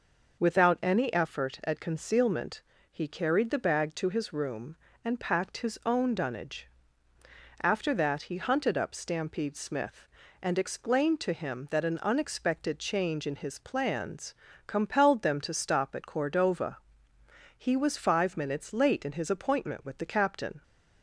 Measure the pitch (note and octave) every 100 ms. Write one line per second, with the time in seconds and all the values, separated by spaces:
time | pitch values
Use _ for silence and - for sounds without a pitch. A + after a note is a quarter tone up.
0 | _ _ _ _ F3 F#3+ F3+ F3 F#3 G3+
1 | C4+ F3 E3 - C3+ - - D3+ - D#3+
2 | - A3+ B3 D#3+ D#3 - _ _ _ -
3 | D3+ - D#3+ F3 A3+ C#4 F#3+ D3+ D#3 -
4 | F#3 G#3 A3 D3 C#3 A2 C3 D#3+ _ _
5 | A#3 A#3+ - E3+ F#3+ - A#3 - - B3
6 | B3+ G3 C3+ A2 - - - _ _ _
7 | _ _ - - - - E3+ G#3+ - A3+
8 | D3 C#3+ - F3+ - C#4 C4 C#3+ G#2 -
9 | - E3 D#3 - D3 - - C#3+ - -
10 | - - - _ F3+ F3+ F#3 - A3+ B3+
11 | D#4 D#4 - E3 D3 B2 C#3+ D#3 E3 E3
12 | - - - - F3 D#3+ - D3+ - G3+
13 | F3 D#3 D3 C#3+ D3 - - C4 C4 B2
14 | F2+ - - - - - - G#3 G#3+ C#4
15 | C#4+ B3+ D#3+ C#3+ - D#3+ - D3 C3+ -
16 | - D#3+ C#3+ F3+ F#3 F3+ - C3+ _ _
17 | _ _ - - - _ - C4 C#4+ -
18 | - E3 F#3 E3+ C#3 D3 - G#3+ C#4 A#3
19 | D3 E3+ D#3+ F#3+ - C#4 - A#2+ C#3 -
20 | E3 G#3+ G3 - F#2+ D3+ _ _ _ _